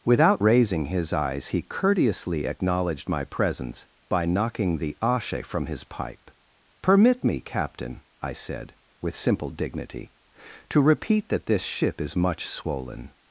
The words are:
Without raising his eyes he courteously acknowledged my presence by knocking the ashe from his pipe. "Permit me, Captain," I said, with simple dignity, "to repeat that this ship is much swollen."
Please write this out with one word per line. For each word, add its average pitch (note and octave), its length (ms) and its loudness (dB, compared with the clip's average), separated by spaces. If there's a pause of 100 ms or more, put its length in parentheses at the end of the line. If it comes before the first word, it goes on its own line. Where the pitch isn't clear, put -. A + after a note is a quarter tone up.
Without C#3 400 4
raising G#2 460 4
his F2 260 -2
eyes C#2 360 -2
he F2 140 -2
courteously A#2 840 0
acknowledged F2+ 640 -2
my D2 160 -2
presence D2 640 -4 (220)
by F2 160 0
knocking F#2 540 0
the D2+ 240 -4
ashe A#2 420 -2
from D#2 220 -4
his D2 180 -6
pipe. - 460 -12 (520)
"Permit G#3+ 420 6
me, E2+ 160 2
Captain," B1+ 640 -6 (200)
I C#2 100 -4
said, A#1 420 -10 (260)
with E2+ 160 -4
simple F#2+ 340 -2
dignity, C#2 640 -8 (560)
"to D3+ 120 2
repeat D#3 480 2
that F2+ 180 -2
this G#2 160 2
ship - 380 -4
is D2 140 -4
much F2+ 320 0
swollen." B1+ 640 -8 (200)